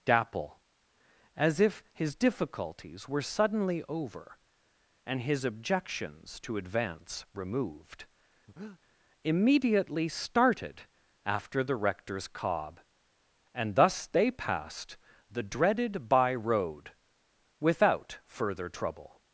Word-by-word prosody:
Dapple, 115 Hz, -, +2 dB, 0.7 s
as 155 Hz, +3 st, +2 dB
if 210 Hz, -1 st, +4 dB
his 155 Hz, -4 st, -3 dB
difficulties 170 Hz, -, -2 dB
were 145 Hz, +2 st, -1 dB
suddenly 200 Hz, -, +1 dB
over, 145 Hz, -, -8 dB, 0.7 s
and 130 Hz, +1 st, -3 dB
his 135 Hz, +1 st, -1 dB
objections 115 Hz, -, -4 dB
to 115 Hz, -, -6 dB
advance 100 Hz, -2 st, -4 dB
removed, 100 Hz, -, -6 dB, 1.2 s
immediately 195 Hz, -, +4 dB
started 240 Hz, +7 st, +2 dB, 0.4 s
after 105 Hz, +6 st, -1 dB
the 140 Hz, +1 st, -1 dB
rector's 100 Hz, -3 st, -2 dB
cob, 75 Hz, +3 st, -5 dB, 0.7 s
and 110 Hz, -4 st, -3 dB
thus -, -, +6 dB
they -, -, +4 dB
passed -, -, -5 dB, 0.3 s
the -, -, -4 dB
dreaded 195 Hz, -, +1 dB
by 130 Hz, +1 st, +6 dB
road 105 Hz, -, -1 dB, 0.7 s
without 165 Hz, +7 st, +3 dB
further -, -, -4 dB
trouble. -, -, -8 dB
130 Hz, 95 wpm, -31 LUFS, -, 1.2 s, thus